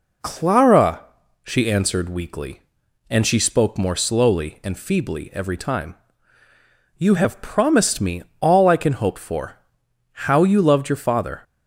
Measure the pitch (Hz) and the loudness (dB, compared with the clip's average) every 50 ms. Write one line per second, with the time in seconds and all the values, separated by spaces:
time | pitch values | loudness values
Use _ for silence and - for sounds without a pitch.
0 | _ _ _ _ - - - - 180 180 196 240 269 262 214 156 110 82 82 - | _ _ _ _ -14 -14 -8 -4 -2 2 2 4 6 6 6 6 6 4 0 -4
1 | - _ _ _ _ _ _ _ _ - - - 110 113 104 101 95 - - 92 | -18 _ _ _ _ _ _ _ _ -4 -2 -2 0 0 0 0 0 0 -2 -4
2 | 87 90 90 90 85 80 - 76 73 67 69 _ _ _ _ _ _ _ _ _ | -6 -4 -8 -8 -10 -8 -10 -12 -12 -12 -14 _ _ _ _ _ _ _ _ _
3 | _ _ - 113 110 - - 107 - - - 131 110 104 - - 95 92 - - | _ _ 0 0 0 2 0 0 0 0 2 2 0 0 0 -4 -4 -2 -2 -4
4 | - - 113 113 123 120 98 82 78 78 - _ - 101 90 - - - 196 190 | -4 -2 0 2 2 2 2 0 -4 -8 -12 _ -10 -10 -10 -10 -6 -4 -4 -4
5 | 123 - 85 76 - - - - 95 95 90 85 - - 131 104 73 80 - _ | -4 -4 -8 -10 -10 -10 -10 -8 -6 -6 -8 -6 -6 -6 -6 -6 -8 -10 -16 _
6 | _ _ _ _ _ _ _ _ _ _ _ _ _ _ _ _ _ _ _ _ | _ _ _ _ _ _ _ _ _ _ _ _ _ _ _ _ _ _ _ _
7 | 160 202 208 170 180 - - - - - - 208 226 302 320 233 - - - - | 2 2 2 2 2 -2 -2 -8 -18 -4 -2 0 0 2 2 2 2 0 -4 -4
8 | 104 90 87 87 - _ _ _ - 156 175 190 190 185 170 165 - 160 135 - | -4 -4 -4 -6 -12 _ _ _ 0 2 4 4 6 4 2 2 0 -2 -2 0
9 | 113 92 - - - - 85 76 65 - - _ _ _ _ _ _ _ _ _ | -2 -4 -4 -6 -12 -8 -8 -8 -8 -10 -16 _ _ _ _ _ _ _ _ _
10 | _ _ _ - - - 139 151 175 190 202 208 180 151 143 143 139 - 143 - | _ _ _ -10 -2 0 2 4 4 4 4 4 4 4 2 2 0 -4 -6 -4
11 | - 123 120 120 98 - 65 - - _ _ _ _ | -2 -2 -2 -2 -2 -4 -12 -14 -18 _ _ _ _